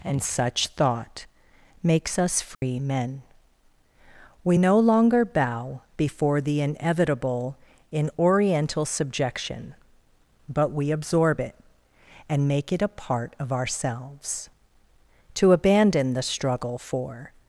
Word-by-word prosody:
And 140 -1 -2
such 120 -2 0
thought 120 -6 -2 0.6
makes 160 +1 +1
us 180 -1 +2
free 125 -1 -6
men; 135 -1 -4 1.2
we 175 -1 +4
no 185 +4 +6
longer 230 +1 +6
bow 130 - -2 0.2
before 145 -1 0
the 145 +1 -1
inevitable 145 -4 -1 0.3
in 155 -1 -1
Oriental 170 -4 +3
subjection, 135 -4 -4 0.7
but 150 +1 +1
we 145 0 -2
absorb 160 0 +1
it, - - -6 0.7
and 145 -2 +1
make 140 +4 -1
it 180 - -1
a 205 - +1
part 125 -11 -6
of 135 -1 -5
ourselves. 130 +2 -5 0.9
To 190 -2 +7
abandon 185 -7 +4
the 130 +1 -2
struggle 125 -1 -2
for 130 0 -8
145 Hz, 115 wpm, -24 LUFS, 130-170 Hz, 1.2 s, To